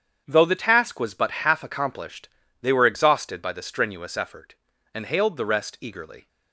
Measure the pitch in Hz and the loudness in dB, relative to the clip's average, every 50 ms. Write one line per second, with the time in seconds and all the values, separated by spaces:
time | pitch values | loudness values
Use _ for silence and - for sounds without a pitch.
0 | _ _ _ _ _ - 135 160 165 165 185 - - 220 226 240 233 - - - | _ _ _ _ _ 4 6 6 6 6 2 -2 2 4 4 4 4 0 -6 -6
1 | 123 107 - - 113 107 - - - 156 160 - - - - - 139 135 - 98 | -6 -6 -2 -2 -2 -2 -2 -2 0 0 0 0 -2 -12 -6 -4 -4 -4 -4 -8
2 | 85 80 - - - _ _ _ _ _ _ _ - 127 135 127 123 117 107 - | -12 -12 -12 -18 -20 _ _ _ _ _ _ _ 0 2 4 6 4 4 4 4
3 | 156 151 147 - - - 95 87 87 92 87 90 87 - - - 120 107 98 85 | 4 4 4 4 0 -10 -10 -8 -6 -8 -8 -6 -12 -10 -2 -2 -2 -2 -2 -10
4 | 87 87 - 110 92 - - 80 69 _ - _ _ _ _ _ _ _ _ 113 | -10 -8 -6 -8 -8 -8 -10 -20 -20 _ -20 _ _ _ _ _ _ _ _ -12
5 | 107 - 143 180 208 220 170 135 113 104 107 104 - - - _ - 120 - 87 | -6 -4 0 0 0 0 0 -2 -2 0 0 0 -2 -6 -16 _ -14 -12 -12 -12
6 | 80 78 58 64 _ _ _ _ _ _ | -14 -16 -16 -20 _ _ _ _ _ _